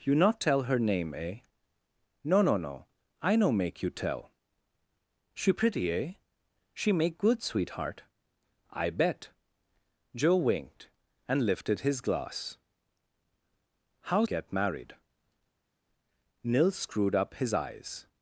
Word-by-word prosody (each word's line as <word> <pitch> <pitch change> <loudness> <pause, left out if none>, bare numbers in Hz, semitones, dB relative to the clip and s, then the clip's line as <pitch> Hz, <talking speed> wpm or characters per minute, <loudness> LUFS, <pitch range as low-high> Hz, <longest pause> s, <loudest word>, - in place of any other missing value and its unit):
You 140 - +3
not 205 +8 +5
tell 135 -3 +3
her 130 0 +1
name, 95 -9 0
eh? 85 +10 -7 0.8
No 185 +7 +5
no 180 - +4
no, 70 -7 -8 0.4
I 200 +5 +3
no 215 -7 +5
make 90 -6 -1
you - - 0
tell. - - -5 1.0
She 190 - +2
pretty, 195 - +1
eh? 145 - -3 0.6
She 215 - +1
make 165 -2 +1
good 230 +3 +3
sweetheart? 90 - -4 0.7
I - - -1
bet!" - - -1 0.9
Joe 160 +9 +4
winked 180 - -2 0.4
and - - +2
lifted 105 - 0
his 140 -2 0
glass. - - -4 1.4
"How 205 +5 +2
get 230 - -3
married?" 95 -2 -2 1.5
Nils 145 +11 +3
screwed 100 -2 -1
up - - +1
his - - -2
eyes. - - -5
140 Hz, 120 wpm, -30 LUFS, -, 1.5 s, not